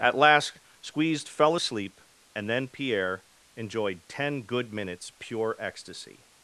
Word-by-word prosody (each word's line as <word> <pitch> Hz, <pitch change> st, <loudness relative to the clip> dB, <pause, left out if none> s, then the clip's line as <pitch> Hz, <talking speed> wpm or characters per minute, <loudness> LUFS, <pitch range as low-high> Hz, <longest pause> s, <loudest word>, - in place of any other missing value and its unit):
At 125 Hz, +1 st, +5 dB
last 150 Hz, +1 st, +8 dB, 0.2 s
Squeezed 155 Hz, -1 st, -1 dB
fell 150 Hz, +2 st, +5 dB
asleep, 105 Hz, -, -2 dB, 0.3 s
and 105 Hz, 0 st, -5 dB
then 130 Hz, +2 st, 0 dB
Pierre 95 Hz, -9 st, -2 dB, 0.3 s
enjoyed 105 Hz, -5 st, -4 dB
ten 140 Hz, -2 st, -3 dB
good 120 Hz, -1 st, -3 dB
minutes' 95 Hz, -4 st, -7 dB
pure 110 Hz, -1 st, -3 dB
ecstasy. -, -, -10 dB
120 Hz, 130 wpm, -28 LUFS, 105-145 Hz, 0.3 s, last